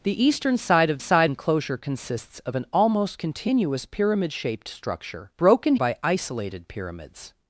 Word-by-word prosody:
The 200 Hz, +4 st, 0 dB
eastern 275 Hz, -2 st, +3 dB
side 165 Hz, -7 st, +4 dB
of 155 Hz, -, -1 dB
side 165 Hz, +1 st, +4 dB
enclosure 145 Hz, -1 st, -1 dB
consists 125 Hz, -4 st, -8 dB
of 125 Hz, -, -8 dB
an 130 Hz, -1 st, -4 dB
almost 205 Hz, -2 st, +2 dB
continuous 170 Hz, -, -2 dB
pyramid 205 Hz, -5 st, 0 dB
shaped 110 Hz, -5 st, -6 dB
structure, 100 Hz, -, -9 dB
broken 235 Hz, -, +5 dB
by 120 Hz, -, +1 dB
isolated 115 Hz, -, -3 dB
pyramids. 85 Hz, -6 st, -12 dB
160 Hz, 145 wpm, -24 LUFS, 125-205 Hz, -, broken